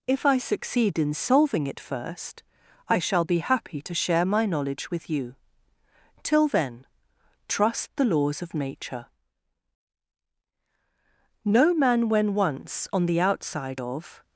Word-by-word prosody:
If 265 +3 0
I 275 -2 +5
succeed 235 -4 -1
in 150 -2 +1
solving 260 - +3
it 135 - -7
first, 165 +8 -8 0.4
I - - +4
shall 180 -4 +1
be 170 +1 +1
happy 185 - -1
to 175 - -8
share 170 0 +2
my 210 +4 +2
knowledge 145 -8 -3
with 170 -1 -6
you. 135 -5 -3 0.9
Till 305 0 +4
then, 130 - -2 0.6
trust 215 +3 0
the 275 - +3
laws 145 -7 +1
of 170 -1 -8
nature. 135 -4 -6 2.4
No 250 +12 +6
man 245 -7 +3
when 210 -2 +2
once 185 -10 -2
on 185 -3 +1
the 170 0 +1
outside 135 -8 -2
of 130 +6 -8
175 Hz, 135 wpm, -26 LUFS, 145-230 Hz, 2.4 s, No